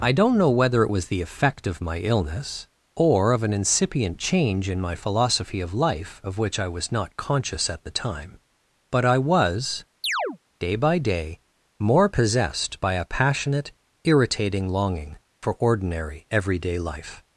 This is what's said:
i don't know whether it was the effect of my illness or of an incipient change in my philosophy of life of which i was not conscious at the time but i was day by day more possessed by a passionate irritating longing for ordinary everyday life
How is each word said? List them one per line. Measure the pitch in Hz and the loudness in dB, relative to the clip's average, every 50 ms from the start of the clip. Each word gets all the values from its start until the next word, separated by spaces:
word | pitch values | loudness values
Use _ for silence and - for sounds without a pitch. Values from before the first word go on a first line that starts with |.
| 123 | 2
i | 123 | 2
don't | 131 160 208 247 247 | 4 4 4 4 4
know | 214 185 147 | 4 4 4
whether | 120 120 127 127 123 117 | 6 4 4 4 4 4
it | 110 - | 4 4
was | 104 95 87 | 2 -2 -2
the | - 101 90 | -2 -4 -4
effect | 87 - - - - 139 - - - | -4 -6 -2 0 0 0 0 -2 -6
of | - - - | -6 -6 -4
my | 87 82 82 85 | -6 -6 -6 -4
illness | - 104 117 107 85 76 80 113 143 - - - - _ _ _ _ _ _ | 0 0 2 2 0 -2 -6 -8 -8 -8 -12 -12 -14 _ _ _ _ _ _
or | - 165 165 127 95 95 113 123 | 2 4 4 4 4 4 4 2
of | 117 113 | 2 0
an | 104 104 | 0 0
incipient | 101 98 - - - 196 185 - 147 113 87 85 | 0 0 0 0 0 0 0 0 -2 -2 -2 -4
change | - - - 180 185 160 110 95 95 95 | -6 -4 0 2 2 2 2 0 0 -2
in | 98 90 92 | -2 -2 -2
my | 92 87 85 | -2 -4 -6
philosophy | - - 107 98 95 - - - - - - - 98 | -6 -4 -2 0 0 2 2 0 -2 -4 -4 -6 -6
of | 90 85 92 | -6 -4 -2
life | 113 160 165 101 76 87 - - - - | -2 0 0 -2 -4 -8 -14 -16 -12 -10
of | 98 92 107 | -8 -4 -2
which | 113 101 - | -2 -2 -2
i | - 98 | -4 -4
was | 90 85 87 - - | -4 -4 -6 -6 -4
not | 120 113 92 - _ | -2 -4 -4 -4 _
conscious | - - - 143 139 - - - - - - | -12 -4 -2 -2 -2 -2 -4 -6 -4 -4 -6
at | 87 - _ | -6 -8 _
the | - | -8
time | - - - 120 90 73 76 92 - - _ _ _ _ _ _ _ _ _ _ | -8 -6 -6 -4 -6 -6 -10 -14 -18 -20 _ _ _ _ _ _ _ _ _ _
but | - 123 123 | 0 2 4
i | 123 127 131 | 4 2 2
was | 131 147 180 180 117 87 85 107 135 - - - - _ _ _ - - - 988 - 415 254 - _ _ _ _ | 2 2 2 2 2 2 0 -2 -4 -6 -8 -8 -10 _ _ _ -4 -4 -2 -2 -4 -6 -6 -10 _ _ _ _
day | - 87 98 | -4 -2 0
by | 110 135 151 170 180 | 0 2 2 2 2
day | 135 110 92 85 78 78 87 - _ _ _ _ _ _ _ _ | 0 0 -2 -2 -4 -6 -10 -14 _ _ _ _ _ _ _ _
more | 104 104 127 170 202 208 | 2 4 6 6 4 4
possessed | - - 117 104 110 127 107 78 - - - - - - | 4 2 2 2 2 2 0 0 -2 -6 -8 -8 -6 -2
by | - 95 92 | -2 0 0
a | 90 82 | 0 -2
passionate | _ - - 131 139 139 - - 143 139 143 143 - - _ _ _ _ _ _ | _ -2 0 2 2 2 0 -2 -2 -2 -2 -4 -8 -16 _ _ _ _ _ _
irritating | 165 156 143 123 - - - 107 101 98 98 95 92 | 4 6 6 6 4 0 -2 -2 -2 0 -2 -2 0
longing | 90 95 101 98 90 82 76 73 73 - _ _ _ _ | 0 0 0 0 -2 -4 -6 -10 -14 -18 _ _ _ _
for | - 110 107 _ | -4 -4 -2 _
ordinary | 123 117 117 104 95 90 82 82 80 76 73 76 _ _ | 2 2 2 2 0 -2 -2 -4 -4 -6 -10 -14 _ _
everyday | 113 107 92 98 92 87 87 90 87 87 | -2 0 2 2 -2 0 -2 -2 -2 -2
life | 85 82 80 80 - - - - _ _ _ | -4 -4 -6 -8 -12 -16 -18 -18 _ _ _